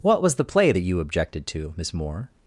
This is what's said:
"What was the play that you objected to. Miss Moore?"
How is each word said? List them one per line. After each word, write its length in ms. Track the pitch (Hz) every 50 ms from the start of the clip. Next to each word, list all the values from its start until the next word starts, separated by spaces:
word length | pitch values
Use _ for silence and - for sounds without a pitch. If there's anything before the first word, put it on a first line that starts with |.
"What 220 | - 202 226 185 185
was 120 | 175 143
the 100 | - 143
play 260 | - - 196 202 160
that 100 | 101 92
you 220 | 90 92 90 87
objected 440 | 78 73 - 87 78 - - 78 71
to. 280 | - - 80 78 76 76
Miss 160 | 82 85 -
Moore?" 380 | - 82 78 73 76 92 123 - _ _ _